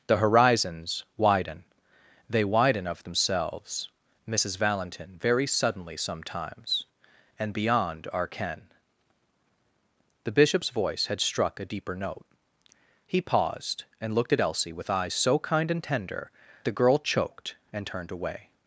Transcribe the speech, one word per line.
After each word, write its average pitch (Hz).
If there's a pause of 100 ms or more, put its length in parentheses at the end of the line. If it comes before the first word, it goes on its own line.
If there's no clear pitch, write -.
"The 107
horizons 107 (120)
widen, 92 (640)
they 117
widen 107
of 85
themselves, 85 (360)
Missus 107
Valentin 92
very 120
suddenly 95
sometimes, - (520)
and 107
beyond 104
our 90
ken." 90 (1500)
The 113
bishop's 147
voice 92
had 104
struck -
a 98
deeper 98
note; 92 (800)
he 185
paused - (140)
and 110
looked 117
at -
Elsie 85
with 85
eyes 92
so 131
kind 160
and 170
tender 98 (320)
the 117
girl 127
choked - (160)
and 104
turned 90
away. 87 (160)